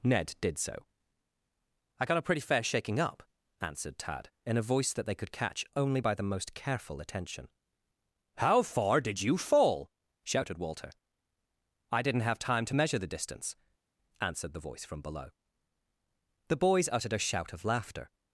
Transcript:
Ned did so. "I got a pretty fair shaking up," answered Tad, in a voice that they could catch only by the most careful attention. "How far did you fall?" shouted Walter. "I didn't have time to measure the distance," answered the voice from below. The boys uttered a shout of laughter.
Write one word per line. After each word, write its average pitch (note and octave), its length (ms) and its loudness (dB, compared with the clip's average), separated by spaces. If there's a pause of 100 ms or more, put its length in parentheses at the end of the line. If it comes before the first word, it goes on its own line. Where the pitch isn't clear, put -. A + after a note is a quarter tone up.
Ned A#2+ 380 4
did E2 160 0
so. - 300 -6 (1120)
"I C3 60 2
got E3+ 120 2
a E3 40 2
pretty D#3+ 200 2
fair B2+ 220 4
shaking A2+ 360 0
up," - 240 -2 (360)
answered D2+ 400 -6
Tad, C#2+ 300 -6 (160)
in A2+ 120 0
a A2 100 0
voice C3 260 2
that - 140 -4
they G2+ 80 -2
could - 180 -6
catch - 340 -4 (100)
only C#3 240 2
by A2+ 160 2
the G2+ 80 -4
most G2 320 -4
careful F#2+ 460 -6
attention. - 480 -8 (880)
"How G3 260 4
far A#2 380 4
did G2+ 220 -4
you B2 140 4
fall?" F3 540 4 (340)
shouted - 340 0
Walter. D#2+ 340 -6 (1000)
"I A#2 120 2
didn't B2 260 2
have A2+ 100 0
time A#2 280 0
to C3 100 -2
measure D3 240 2
the F#2 160 -4
distance," - 420 -8 (640)
answered E2 320 -4
the D#2+ 140 -8
voice - 180 -10
from D2+ 180 -10
below. D2 280 -8 (1200)
The D#3 80 2
boys F#3 320 4
uttered A2+ 240 0
a G#2+ 40 0
shout - 360 -2
of E2 100 -12
laughter. A2 460 -2 (240)